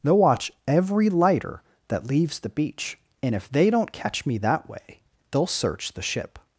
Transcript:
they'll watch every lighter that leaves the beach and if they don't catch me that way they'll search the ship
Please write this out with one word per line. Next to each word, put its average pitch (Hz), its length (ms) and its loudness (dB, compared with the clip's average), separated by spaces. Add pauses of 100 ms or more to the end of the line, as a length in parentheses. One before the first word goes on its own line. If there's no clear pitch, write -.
they'll - 140 4
watch 151 340 4 (160)
every 190 420 2
lighter 175 540 0 (240)
that 104 200 -4
leaves 147 320 0
the - 100 -8
beach - 500 -6 (240)
and 127 120 0
if 98 140 -6
they 156 200 4
don't 226 220 0
catch - 340 -6
me 123 140 0
that 110 280 0
way - 320 -16 (320)
they'll 147 160 0
search - 460 -4
the 90 80 -12
ship - 400 -8 (180)